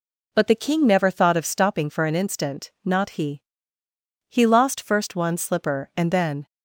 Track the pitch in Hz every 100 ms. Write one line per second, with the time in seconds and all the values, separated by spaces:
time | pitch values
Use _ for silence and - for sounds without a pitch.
0 | _ _ _ - 208 226 - 320 262 190
1 | 190 - 175 170 - - 196 170 151 -
2 | 156 165 196 - 147 139 - _ 185 185
3 | 202 - 147 143 _ _ _ _ _ _
4 | _ _ _ - 226 226 269 - - 208
5 | - 180 170 170 - 175 160 139 139 -
6 | 170 180 165 143 143 _